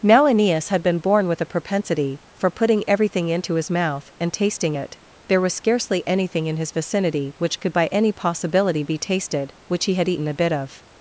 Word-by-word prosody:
Now 230 +7 +8
Aeneas 205 - +3
had 185 -3 +1
been 175 0 +2
born 195 +3 +3
with 170 0 -2
a - - +1
propensity 165 -5 -3
for 185 - +1
putting 220 +2 +2
everything 200 -4 +2
into 170 +1 -2
his 160 -1 -1
mouth 165 -5 -2
and 170 0 -2
tasting 200 -6 0
it; 140 -2 -7 0.3
there 190 -1 +4
was 185 -1 +1
scarcely 225 -5 0
anything 180 -3 0
in 155 - -2
his 160 -1 -4
vicinity 155 -4 -2
which 170 -1 -2
could 185 -5 -3
by 170 -2 +3
any 210 +4 +2
possibility 175 -2 0
be 155 +2 -3
tasted, 155 -6 -3
which 175 -1 0
he 190 - +1
had 180 -1 0
eaten 165 -5 -1
a 150 - -2
bit 170 +1 +1
of. 135 -3 -6
175 Hz, 205 wpm, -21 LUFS, 160-195 Hz, 0.3 s, Now